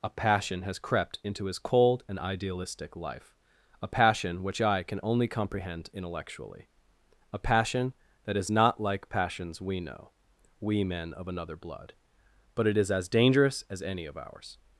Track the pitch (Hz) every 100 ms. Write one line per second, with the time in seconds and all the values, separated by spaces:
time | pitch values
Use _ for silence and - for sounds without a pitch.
0 | - - 113 104 - 92 95 92 - 113
1 | 87 - 101 98 98 92 - 123 123 127
2 | - 95 90 95 95 90 90 - 76 87
3 | 80 - - _ _ _ _ _ - -
4 | 113 107 98 87 95 - 110 95 87 98
5 | 107 120 120 113 101 98 90 82 82 98
6 | 90 85 - - 53 50 - _ _ _
7 | _ _ _ 104 - 113 113 127 127 -
8 | _ _ - 101 104 107 113 - 104 98
9 | - 107 90 - 87 80 92 95 78 -
10 | - _ _ _ _ _ 104 104 95 87
11 | 82 - 90 90 82 80 85 - - _
12 | _ _ _ _ _ - 107 104 98 95
13 | 90 113 123 135 139 135 - 95 87 92
14 | 78 73 - - - - _